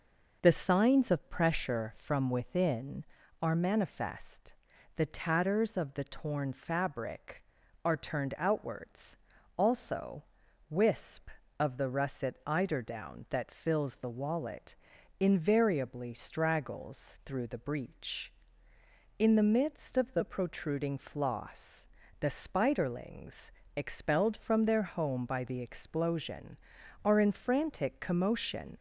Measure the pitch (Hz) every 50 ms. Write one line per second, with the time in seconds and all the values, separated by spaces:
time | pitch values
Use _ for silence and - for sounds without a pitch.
0 | _ _ _ _ _ _ _ _ - 175 165 - - - 180 185 214 247 269 269
1 | 254 - 180 - - _ - - 165 165 160 - - - 123 113 110 - - -
2 | - - 151 139 135 127 123 123 120 - - 180 185 170 127 113 131 139 - -
3 | 147 - - _ - _ - _ - 160 165 170 175 180 208 220 196 - - -
4 | 120 90 - - - - - - _ - - _ _ _ _ - - - - -
5 | 156 147 - - - 170 160 170 180 190 202 214 226 214 - 185 156 135 - -
6 | 139 - - - - 151 147 143 139 135 127 - - - 165 170 185 180 143 120
7 | 113 92 80 - _ - - - _ _ _ _ _ _ _ - _ 170 160 151
8 | - - - 147 139 135 - - 156 190 214 - - 127 107 - - _ _ -
9 | - - - _ _ _ - - _ _ _ - 190 226 254 - - - - -
10 | - 60 - 147 - _ _ _ _ _ _ _ - _ 151 170 220 220 151 -
11 | - - - - - - - - _ _ _ - 147 143 127 127 139 127 123 139
12 | 139 139 - - - 127 120 - _ 143 151 170 196 180 160 131 113 - 117 110
13 | 101 71 62 58 110 _ - 127 117 - - - - 160 160 151 143 135 - _
14 | - 123 117 123 139 147 165 170 135 107 - - _ - - _ _ - - -
15 | - _ - _ 190 196 196 180 156 196 214 226 233 220 175 139 127 - - 123
16 | 123 120 120 - - - - 160 160 160 160 156 131 - - - - - - -
17 | - - - - - - 135 131 120 113 123 117 - 143 147 147 120 - - -
18 | - - - - - - _ _ - _ _ _ - - - - - - - _
19 | _ - _ - 214 220 220 214 214 208 214 240 277 311 - - - - - 262
20 | 247 - - - 208 - - - 185 170 - - - 156 143 139 143 139 139 131
21 | - - - 147 143 131 117 98 - - - - - - - - - - - -
22 | - - - - - 143 - - - - - 185 202 269 294 - 156 127 120 -
23 | - - - - - - - - - - - - - - - 143 143 - - -
24 | - - 147 156 196 226 220 - - - 220 220 220 214 220 220 202 170 - -
25 | 160 143 131 123 123 120 135 127 127 123 127 123 123 - - - - - - 165
26 | 165 170 170 160 - - 92 - - - - - - - - - - - - -
27 | - 208 214 208 208 208 196 - - - 247 277 320 311 - - 151 131 - -
28 | - - 175 175 180 202 233 220 - - - - 76 67 - -